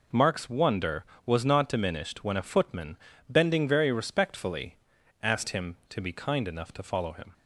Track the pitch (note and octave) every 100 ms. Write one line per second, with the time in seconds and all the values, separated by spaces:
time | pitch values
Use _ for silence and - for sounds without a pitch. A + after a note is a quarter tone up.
0 | _ A#2+ D3 - - A#2+ D#3+ G2 E2+ D2+
1 | - - - A#2+ C3 C#3+ C#3 A#2 G2 D#2+
2 | D2+ - G#2 G2 - G3 - F2+ D#2 E2+
3 | - - - C#3 E3+ D#3+ C#3+ D3 D3+ A#2
4 | - - G2 - F#2+ D#2 E2 _ _ _
5 | _ _ A2 A2 - G2+ F2+ F2 _ -
6 | F#2 - - C#3+ G2 E2 E2 - - F#2+
7 | E2+ D#2+ F#2 -